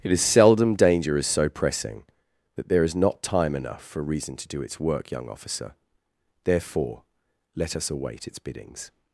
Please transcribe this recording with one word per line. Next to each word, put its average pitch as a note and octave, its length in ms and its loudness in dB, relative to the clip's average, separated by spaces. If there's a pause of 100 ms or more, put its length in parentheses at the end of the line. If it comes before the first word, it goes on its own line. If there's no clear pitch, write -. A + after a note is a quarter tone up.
It F#2+ 80 0
is F2+ 100 4
seldom A2+ 540 6
danger F2 420 4
is C#2+ 100 -2
so D2+ 200 0
pressing, A1 560 -4 (520)
that - 140 -10
there F2+ 140 4
is E2 120 0
not F#2+ 260 0
time D#2+ 340 0
enough B1+ 280 -8
for - 200 -8
reason D2 340 -6
to - 100 -14
do C#2+ 140 -8
its - 180 -10
work, D#2 320 -2
young B1 180 -8
officer; - 460 -12 (680)
therefore D#2+ 600 -2 (520)
let D#2+ 220 -4
us - 140 -6
await C2 360 -8
its - 120 -16
biddings." - 540 -14 (220)